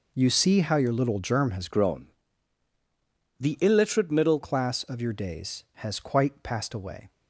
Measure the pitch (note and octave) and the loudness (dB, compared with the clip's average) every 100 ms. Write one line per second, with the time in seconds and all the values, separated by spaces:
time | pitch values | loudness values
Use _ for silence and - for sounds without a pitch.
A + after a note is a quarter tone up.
0 | _ - B2+ - F#3 G3 D#3 D3+ B2 A#2 | _ 0 2 4 4 4 4 2 2 0
1 | B2 G2+ F2+ B2 C#3 F#2 F2+ G#2+ G2 C2+ | 0 -2 0 0 0 -4 -2 2 2 0
2 | C2 _ _ _ _ _ _ _ _ _ | -12 _ _ _ _ _ _ _ _ _
3 | _ _ _ _ C3+ - F#3+ G#3+ G#3+ A3 | _ _ _ _ -4 0 4 4 4 0
4 | F3 D3+ D#3 D#3 - C#3 B2 A#2+ - B2 | 0 2 2 0 0 -2 -2 -4 -8 -6
5 | A#2 G#2 F#2+ E2 E2+ - _ - A2 - | -6 -4 -6 -8 -10 -14 _ -12 -10 -8
6 | - C#3 C#3 - - A2+ - G#2+ F#2 - | -2 0 0 -4 -8 -8 -6 -10 -10 -14
7 | - _ | -18 _